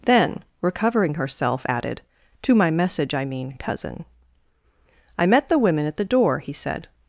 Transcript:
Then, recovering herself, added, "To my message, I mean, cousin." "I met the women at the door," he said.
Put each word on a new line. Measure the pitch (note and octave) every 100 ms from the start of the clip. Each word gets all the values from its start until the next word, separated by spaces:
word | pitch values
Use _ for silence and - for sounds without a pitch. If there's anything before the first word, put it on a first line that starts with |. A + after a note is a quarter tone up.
Then, | - A#3+ D3+ - _ _
recovering | F3 - A3 A3+ F3
herself, | D3+ C#3 - B2 C3 -
added, | A#2+ - A#2 _ _ _ _
"To | -
my | A3+ E3+
message, | D#3+ F3+ - C#3+
I | C#3
mean, | C3+ C3 C3 C3
cousin." | - - - - - _ _ _ _ _ _ _ _ _ _ -
"I | F3+
met | B3 -
the | D#4+
women | G#3+ D#3 D3+
at | D3+
the |
door," | G3+ B3+ F#3+ C3+
he | C#3+
said. | C#3 C#3+ C#3+ - _